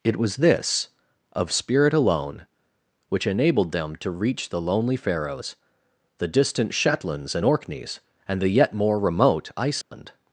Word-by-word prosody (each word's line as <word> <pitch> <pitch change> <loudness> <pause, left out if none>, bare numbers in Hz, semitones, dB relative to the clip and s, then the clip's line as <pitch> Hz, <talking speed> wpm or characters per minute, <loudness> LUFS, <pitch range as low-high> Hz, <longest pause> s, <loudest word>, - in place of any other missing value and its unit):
It 115 - +1
was 110 -4 -1
this - - +3 0.4
of - - -3
spirit 145 +4 +3
alone 80 - 0 0.6
which - - -1
enabled 100 - +2
them 80 -2 -4
to 95 - -5
reach 105 +9 -3
the 85 - -4
lonely 110 +9 0
Faroes, 85 - -4 0.6
the 85 - -3
distant 120 +2 +1
Shetlands 70 -1 -1
and - - -1
Orkneys, - - -1 0.3
and 95 -1 -3
the 95 0 +1
yet 95 - +4
more 105 0 +1
remote 85 -4 +2
Iceland. - - -5
95 Hz, 145 wpm, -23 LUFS, 85-120 Hz, 0.6 s, yet